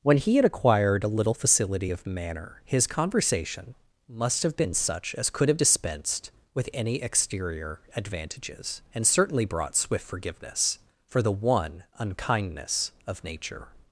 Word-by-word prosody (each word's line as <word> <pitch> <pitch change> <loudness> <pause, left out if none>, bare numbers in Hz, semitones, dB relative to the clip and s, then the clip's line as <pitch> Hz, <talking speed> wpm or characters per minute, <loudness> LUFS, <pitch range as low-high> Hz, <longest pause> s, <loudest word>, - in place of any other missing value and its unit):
When 145 0 +6
he 220 - +3
had 280 - +7
acquired 105 - +3
a - - +1
little 110 +1 0
facility 95 -6 +3
of 90 +2 -7
manner, 85 -4 -9
his 125 -2 +3
conversation 155 - -1 0.3
must 120 +2 -1
have 165 -3 -1
been 90 - -1
such - - 0
as - - +1
could 145 +1 +1
have 150 - +3
dispensed 145 -2 +3 0.2
with 130 - -3
any 120 +1 -3
exterior 85 -9 -1 0.2
advantages, 90 -6 -8
and 115 -1 +3
certainly 145 - +4
brought 100 - -5
swift - - +1
forgiveness - - -2 0.3
for 125 -2 +1
the 105 - +2
one 100 -5 -1
unkindness 100 -6 -2 0.2
of - - -9
nature. 80 0 -10
110 Hz, 145 wpm, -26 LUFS, 95-130 Hz, 0.3 s, had